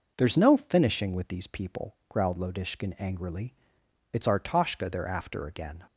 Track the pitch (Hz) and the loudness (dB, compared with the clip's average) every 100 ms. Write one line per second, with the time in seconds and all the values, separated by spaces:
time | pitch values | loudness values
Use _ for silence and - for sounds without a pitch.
0 | _ - 123 156 240 294 - 180 127 - | _ 2 4 6 6 6 4 4 4 2
1 | 101 92 90 92 - - 95 - 104 _ | -2 -4 -4 -6 -8 -8 -8 -8 -12 _
2 | _ 110 92 87 90 92 92 - 98 87 | _ 0 0 0 -4 -4 -8 -6 -8 -6
3 | 95 92 90 85 123 _ _ _ _ _ | -6 -4 -6 -6 -8 _ _ _ _ _
4 | _ 117 - 101 - 170 175 - 92 92 | _ -2 2 0 2 0 0 -4 -6 -4
5 | 90 92 - - 73 - 78 82 - | -4 -6 -6 -8 -8 -10 -12 -12 -18